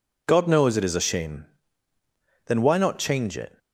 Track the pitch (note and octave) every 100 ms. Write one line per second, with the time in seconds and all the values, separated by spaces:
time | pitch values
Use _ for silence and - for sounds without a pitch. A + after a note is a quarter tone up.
0 | _ _ - E3 F3 D#3 C3+ A2 F#2+ E2+
1 | - F2+ D#2+ D2 D2+ _ _ _ _ _
2 | _ _ _ _ - A#2 B2 F3 F#3+ -
3 | - C#3 A2 C#2+ A1+ _ _